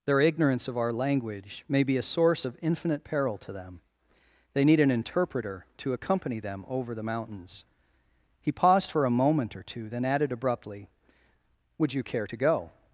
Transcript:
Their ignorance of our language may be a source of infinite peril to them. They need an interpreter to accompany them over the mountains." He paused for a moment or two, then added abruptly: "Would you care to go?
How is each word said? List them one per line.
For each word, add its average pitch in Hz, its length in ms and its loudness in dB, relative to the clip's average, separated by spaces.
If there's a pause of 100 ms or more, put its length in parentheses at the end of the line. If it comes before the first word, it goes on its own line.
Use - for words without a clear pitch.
Their 139 140 4
ignorance 147 480 2
of 120 100 -6
our 117 140 0
language 117 760 -4
may 139 140 4
be 131 120 0
a 123 80 0
source 165 420 2
of 127 180 -6
infinite 160 420 -2
peril 139 340 -2
to - 140 -14
them. 92 300 -12 (720)
They 139 100 2
need 156 160 8
an 139 120 6
interpreter 113 760 -2 (120)
to 131 160 -4
accompany 131 460 -2
them 98 280 -8
over 127 260 -6
the 110 100 -8
mountains." 110 640 -8 (760)
He 151 100 -2
paused 185 380 4
for 151 160 0
a 127 80 2
moment 127 460 2
or 92 60 -12
two, 110 260 -12
then 120 160 -4
added 143 260 0
abruptly: 113 580 -4 (920)
"Would 139 160 0
you 131 80 0
care 107 240 -4
to 113 120 -8
go? 120 360 0 (200)